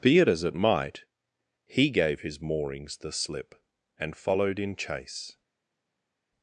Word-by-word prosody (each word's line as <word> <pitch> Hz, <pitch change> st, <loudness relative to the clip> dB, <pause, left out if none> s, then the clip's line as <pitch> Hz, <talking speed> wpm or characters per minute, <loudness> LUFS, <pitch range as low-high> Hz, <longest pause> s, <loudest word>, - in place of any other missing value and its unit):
Be 130 Hz, +7 st, +8 dB
it 180 Hz, -, +9 dB
as 85 Hz, -, +4 dB
it 85 Hz, -, -1 dB
might, 95 Hz, -8 st, +1 dB, 0.6 s
he 140 Hz, +4 st, +4 dB
gave 75 Hz, -, +2 dB
his 75 Hz, -3 st, -8 dB
moorings 75 Hz, -2 st, -5 dB
the -, -, -10 dB
slip, -, -, -4 dB, 0.5 s
and 75 Hz, 0 st, -5 dB
followed 95 Hz, 0 st, +1 dB
in 100 Hz, -2 st, -4 dB
chase. -, -, -7 dB
85 Hz, 140 wpm, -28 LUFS, 75-100 Hz, 0.6 s, it